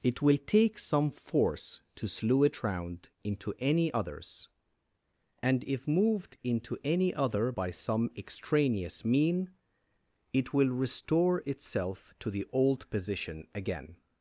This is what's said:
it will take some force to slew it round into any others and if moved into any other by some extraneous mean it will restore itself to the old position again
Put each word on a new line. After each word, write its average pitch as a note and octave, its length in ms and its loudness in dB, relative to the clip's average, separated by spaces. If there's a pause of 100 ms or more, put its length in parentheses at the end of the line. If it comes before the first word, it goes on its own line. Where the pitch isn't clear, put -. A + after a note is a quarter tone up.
it B2+ 180 0
will C#3+ 160 6
take A3 420 2
some D3 320 2
force - 680 0 (140)
to - 120 -4
slew B2+ 360 2
it C#3+ 200 0
round F2 460 -4 (140)
into G#2 360 -4
any D#3+ 340 0
others - 560 -6 (920)
and B2+ 220 2
if C3+ 240 -4
moved G3 560 0
into A#2+ 400 -2
any F3+ 300 0
other A#2+ 380 0
by F#2 220 -2
some A2+ 460 0
extraneous A2+ 880 0
mean E3 480 2 (840)
it C3 200 0
will C#3 160 4
restore D#3+ 760 0
itself G2 720 -4
to - 100 -4
the G2 220 -2
old C3+ 400 2
position F2+ 640 -4
again F2 420 -6 (240)